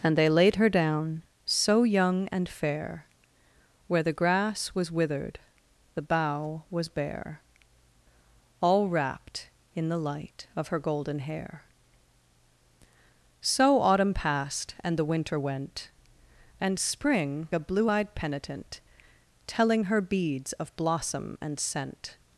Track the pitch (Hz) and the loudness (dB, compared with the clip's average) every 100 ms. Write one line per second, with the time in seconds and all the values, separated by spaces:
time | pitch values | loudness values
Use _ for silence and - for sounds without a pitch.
0 | 165 156 156 156 190 190 220 190 160 156 | 4 4 6 8 6 6 4 4 2 0
1 | 160 160 - _ - - - 214 240 196 | -2 -6 -10 _ -4 0 4 4 4 4
2 | 185 185 190 190 180 - 151 147 160 165 | 4 2 -2 -4 -4 -2 -4 -2 -6 -12
3 | - _ _ _ _ _ _ _ _ 175 | -16 _ _ _ _ _ _ _ _ 0
4 | 160 151 175 185 208 202 - 185 165 165 | 0 2 2 2 0 -4 -6 -4 -2 0
5 | 160 139 - - _ _ _ _ _ - | 0 0 -6 -12 _ _ _ _ _ -10
6 | 147 165 156 147 151 160 - 170 165 - | -2 0 0 -2 -6 -10 -6 -6 -4 -4
7 | 147 - - 151 _ _ _ _ _ _ | -6 -8 -12 -16 _ _ _ _ _ _
8 | _ _ _ _ _ _ 175 196 202 170 | _ _ _ _ _ _ 2 4 2 0
9 | 135 - - - - _ _ 170 160 170 | -2 -6 -14 -16 -16 _ _ -6 -2 -2
10 | 147 147 - - - - 151 165 160 147 | -2 -6 -12 -18 -10 -8 -4 -4 -2 -4
11 | 147 147 135 156 - 151 _ _ _ _ | -4 -6 -6 -8 -10 -16 _ _ _ _
12 | _ _ _ _ _ _ _ _ - _ | _ _ _ _ _ _ _ _ -20 _
13 | _ _ _ _ - - 269 262 190 190 | _ _ _ _ -4 4 6 6 6 4
14 | 196 185 156 143 139 - - - 175 165 | 4 2 0 0 -2 -6 -10 -6 -2 0
15 | 156 160 151 156 139 135 139 - - _ | 0 0 -2 -2 -2 -4 -8 -12 -16 _
16 | _ _ _ - - - 190 190 - - | _ _ _ -20 -20 -4 -2 -2 -4 -2
17 | 285 240 143 143 160 170 151 190 226 208 | 0 0 0 -4 -4 -4 -2 0 2 0
18 | 208 - 156 143 - 139 - - _ - | -2 -6 -6 -6 -8 -12 -12 -18 _ -20
19 | - _ _ _ - - 226 220 190 214 | -20 _ _ _ -8 2 4 4 2 0
20 | 185 190 170 135 135 - 165 - 160 165 | 0 -2 0 -4 -6 -8 -8 -2 -2 0
21 | - 139 - - 151 143 - 147 135 - | -2 -6 -8 -8 -8 -6 -4 -4 -8 -12
22 | - - _ | -18 -20 _